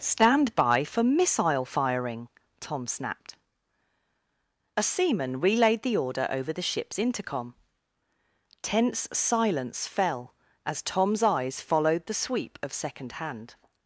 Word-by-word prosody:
"Stand 240 +2 +5
by 120 +2 +4
for 230 +10 -1
missile 240 - +3
firing!" 125 -2 -2 0.3
Tom 135 -5 -7
snapped. - - -6 1.4
A - - +2
seaman 185 - 0
relayed 225 +3 +4
the 245 -5 +1
order 130 0 -1
over 135 +4 -3
the 180 - -7
ship's 180 - -3
intercom. 190 - -3 1.1
Tense 230 +4 +1
silence 195 - 0
fell 160 -11 -2 0.3
as 150 -2 -3
Tom's 200 +4 +1
eyes 130 - +1
followed 160 +1 +1
the 220 - -5
sweep 240 +2 -3
of 140 -1 -6
second 135 -4 -7
hand. 120 -8 -9
160 Hz, 120 wpm, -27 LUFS, -, 1.4 s, Stand